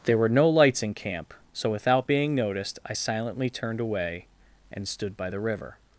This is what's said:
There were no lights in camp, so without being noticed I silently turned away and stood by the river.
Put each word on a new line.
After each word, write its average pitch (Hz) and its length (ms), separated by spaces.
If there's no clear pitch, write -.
There 117 120
were 113 120
no 139 200
lights 151 320
in 107 140
camp, 90 360
so - 160
without 127 400
being 147 260
noticed 101 520
I 107 100
silently 113 560
turned 113 320
away 90 460
and 101 160
stood 101 300
by 92 140
the 95 100
river. 101 380